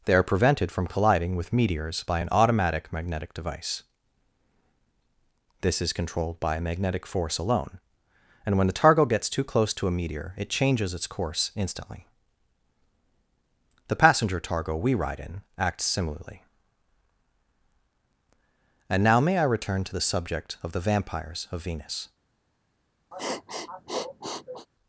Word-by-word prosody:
They 100 - +3
are 90 0 +8
prevented 95 - +3
from 90 -1 -2
colliding 90 -1 +3
with 85 +4 -6
meteors 85 -9 0
by 85 -2 -2
an 85 0 -3
automatic 90 -9 +3
magnetic 80 -1 -6
device. - - -6 1.8
This - - +1
is - - +1
controlled 85 -1 -4
by 80 -1 -1
a 80 - -5
magnetic 90 +2 -3
force 85 -5 -2
alone, - - -2 0.7
and 100 -1 +2
when 95 -1 +4
the 95 - 0
targo 155 +7 +8
gets 110 -5 +1
too 135 - -1
close 110 -6 +1
to 100 - -2
a - - +1
meteor 85 0 -5
it 100 - -6
changes 120 -9 +2
its 90 - -4
course - - -2
instantly. 95 -3 -7 1.8
The - - -1
passenger 95 -6 +6
targo 80 -1 -4
we 125 +11 +1
ride 120 - -3
in 95 +4 -12 0.2
acts - - -1
similarly. 80 -7 -3 2.5
And 95 +1 +2
now 110 +2 +7
may 180 +7 +3
I 160 - +4
return 105 -7 0
to - - -11
the 90 - -5
subject 90 -3 -2
of 85 0 -8
the - - -2
vampires 85 -5 -2
of 85 -3 -7
Venus?" 80 -4 -7
90 Hz, 135 wpm, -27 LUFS, 85-105 Hz, 2.5 s, are